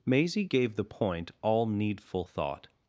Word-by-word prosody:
Maisie 165 - +4
gave 125 - +2
the 105 - -1
point 85 -1 -3
all 110 +2 +4
needful 105 -4 -2
thought. 90 0 -5
110 Hz, 145 wpm, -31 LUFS, 95-130 Hz, -, Maisie